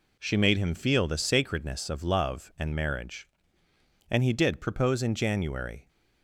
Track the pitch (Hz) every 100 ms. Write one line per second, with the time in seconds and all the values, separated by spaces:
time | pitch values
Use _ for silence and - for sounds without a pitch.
0 | _ _ - 104 101 101 90 80 127 135
1 | 82 76 - 127 131 78 73 65 - 76
2 | 87 95 67 64 - - 80 76 78 65
3 | 64 - - _ _ _ _ _ _ _
4 | _ 120 127 117 156 87 - - 127 127
5 | 123 107 110 104 80 65 60 58 _ _
6 | _ _